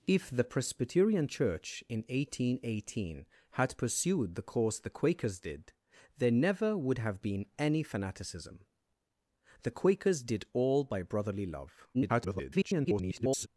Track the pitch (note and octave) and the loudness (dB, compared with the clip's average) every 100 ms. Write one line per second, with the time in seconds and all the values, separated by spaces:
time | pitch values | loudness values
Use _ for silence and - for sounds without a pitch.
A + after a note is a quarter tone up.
0 | - F#3 - B2 A#2+ C#3 - - B2 F3 | 4 2 2 0 2 0 -2 -4 0 4
1 | G#3 G#3 C#3+ - B2 E2 - - - A2+ | 4 4 0 0 0 0 -8 -14 -6 -6
2 | - B2+ D3 - B2 B2 A#2+ G#2+ - - | -2 -2 -2 -2 -2 0 -2 -4 -4 -6
3 | F2+ D2 C#2+ - _ - C3 - B2 - | -4 -8 -14 -20 _ -2 -2 0 -2 0
4 | E3+ F#3+ G2 F2+ - B2 A2 - A2 - | 0 0 0 -4 -4 0 0 -2 -10 0
5 | C#3+ F3 A#2 F#2+ E2 D2 - _ _ - | 0 2 -2 -4 -10 -10 -14 _ _ -20
6 | - - B2 A#2 E3+ G3 G#3+ G#3 C3 B2 | -20 0 2 4 2 2 0 0 0 0
7 | A2 G2 G#2 G2 G2 - D3+ D#3 D3 G2+ | -2 -2 -2 -4 -6 -2 2 2 0 -4
8 | G2 - F#2+ F2 D#2 - - _ _ _ | -4 -6 -12 -12 -14 -16 -20 _ _ _
9 | _ _ _ _ _ - B2 - F3+ G3 | _ _ _ _ _ -8 -8 2 2 4
10 | G3 E3 A#2 G#2+ - B2 B2+ C#3 C#3 G2+ | 2 0 -2 -4 -2 0 2 2 0 -4
11 | F2 G#2+ G#2 G2 F#2+ C#2+ C#2 - - B2+ | -2 -2 -2 -4 -4 -6 -10 -18 -4 0
12 | G2+ A#2+ F#2+ G2 C2+ F#3+ - F3 C#3 G#2 | 2 2 2 -4 0 0 2 2 2 2
13 | F#2 - B2 C3+ - | 0 0 0 0 -4